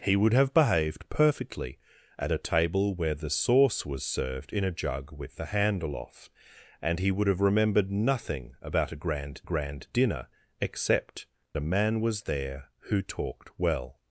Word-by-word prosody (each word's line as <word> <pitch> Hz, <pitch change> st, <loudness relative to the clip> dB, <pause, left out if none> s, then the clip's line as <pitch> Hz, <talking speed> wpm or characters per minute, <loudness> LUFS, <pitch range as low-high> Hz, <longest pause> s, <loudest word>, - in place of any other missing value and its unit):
He 100 Hz, -, +3 dB
would 110 Hz, +3 st, +4 dB
have 135 Hz, +2 st, +5 dB
behaved 80 Hz, -, +3 dB
perfectly 150 Hz, -1 st, +1 dB, 0.4 s
at -, -, -3 dB
a -, -, +3 dB
table 95 Hz, +4 st, +1 dB
where 80 Hz, -3 st, 0 dB
the 75 Hz, 0 st, -6 dB
sauce 125 Hz, -, +4 dB
was 70 Hz, -2 st, -5 dB
served 65 Hz, 0 st, -3 dB
in 100 Hz, -2 st, 0 dB
a 95 Hz, -, +1 dB
jug 70 Hz, -4 st, -4 dB
with 70 Hz, -3 st, -10 dB
the -, -, -6 dB
handle 100 Hz, -8 st, 0 dB
off, -, -, -11 dB, 0.5 s
and 85 Hz, +1 st, 0 dB
he 95 Hz, +1 st, +2 dB
would 100 Hz, +2 st, 0 dB
have 100 Hz, -1 st, +2 dB
remembered 100 Hz, 0 st, +4 dB
nothing 100 Hz, -, -1 dB
about -, -, 0 dB
a -, -, -6 dB
grand 75 Hz, -3 st, -4 dB
grand 70 Hz, -4 st, -4 dB
dinner 120 Hz, -, +1 dB, 0.3 s
except -, -, 0 dB, 0.3 s
a -, -, -2 dB
man 105 Hz, +8 st, +1 dB
was 110 Hz, -1 st, -1 dB
there 70 Hz, 0 st, -4 dB, 0.2 s
who 100 Hz, -2 st, +1 dB
talked -, -, -7 dB
well. 70 Hz, -7 st, -1 dB
90 Hz, 165 wpm, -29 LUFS, 75-105 Hz, 0.5 s, have